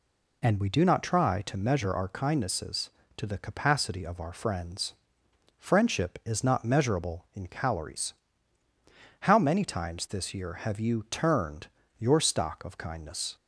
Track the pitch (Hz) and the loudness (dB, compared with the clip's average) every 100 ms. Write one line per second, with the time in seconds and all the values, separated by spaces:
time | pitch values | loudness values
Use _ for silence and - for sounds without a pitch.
0 | _ _ _ _ 117 101 101 139 185 135 | _ _ _ _ 0 2 2 4 4 4
1 | - 180 135 92 - 98 107 143 98 90 | 2 2 2 0 -4 -4 0 2 2 0
2 | 95 - 139 156 92 - - - - _ | -2 -2 0 0 -2 -4 -4 -6 -8 _
3 | _ - 107 98 - - 143 147 - 92 | _ -8 -6 -6 -6 -2 2 2 0 -4
4 | 80 87 85 - 117 92 85 95 - _ | -6 -8 -10 -4 -2 -2 -6 -8 -8 _
5 | _ _ _ _ _ _ - 185 226 - | _ _ _ _ _ _ 4 4 4 2
6 | 87 - - 110 131 127 113 143 127 92 | -2 -4 -4 0 2 2 4 2 4 0
7 | 87 95 _ - 92 - 135 92 76 - | -2 -8 _ -12 -12 -4 -2 -2 -6 -8
8 | - _ _ _ _ _ _ _ _ - | -8 _ _ _ _ _ _ _ _ -20
9 | - _ - 220 143 190 190 92 85 82 | -20 _ 6 6 6 2 0 -4 -4 -6
10 | - 98 - 101 90 85 113 101 113 117 | -6 -6 -6 -6 -8 -6 -4 -2 0 0
11 | - - 160 143 80 76 - _ _ _ | -4 0 2 2 0 -8 -16 _ _ _
12 | 113 156 - - 80 - - - 82 80 | 4 4 4 0 -4 -6 -14 -10 -10 -10
13 | 76 - - - | -10 -8 -8 -10